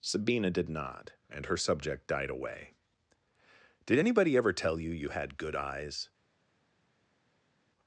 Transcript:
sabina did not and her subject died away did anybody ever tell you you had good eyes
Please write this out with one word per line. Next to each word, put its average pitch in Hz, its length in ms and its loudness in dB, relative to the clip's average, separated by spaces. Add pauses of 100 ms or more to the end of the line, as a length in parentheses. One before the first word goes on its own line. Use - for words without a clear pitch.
sabina 107 480 0
did 87 180 0
not 76 460 -8 (160)
and 71 160 -10
her 90 120 0
subject 73 500 -2
died 69 240 -2
away 62 420 -10 (1120)
did 120 140 6
anybody 190 400 6
ever 110 160 6
tell 82 260 0
you 82 120 -4
you 71 180 -4
had 73 260 -6
good 78 200 -6
eyes 69 520 -6 (1800)